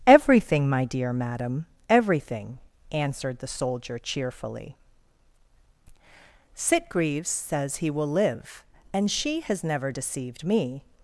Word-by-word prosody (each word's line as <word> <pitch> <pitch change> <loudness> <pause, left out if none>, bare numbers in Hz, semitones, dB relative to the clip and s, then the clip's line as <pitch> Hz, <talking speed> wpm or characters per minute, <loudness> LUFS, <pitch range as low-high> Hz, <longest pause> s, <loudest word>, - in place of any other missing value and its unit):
"Everything, 245 - +9
my 130 -1 +2
dear 125 0 -3
madam, 125 +4 -4 0.2
everything," 140 - +2 0.3
answered 140 -4 -3
the 130 - -9
soldier 125 -1 -5
cheerfully. 125 +1 -7 1.8
"Sitgreaves 175 - +1
says 140 -3 -2
he 165 -3 -2
will 150 0 -2
live, 195 +8 -1 0.3
and 200 +1 +1
she 300 +9 0
has 210 - -3
never 145 -4 -2
deceived 130 0 -6
me." 150 - 0
145 Hz, 110 wpm, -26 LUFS, 125-185 Hz, 1.8 s, Everything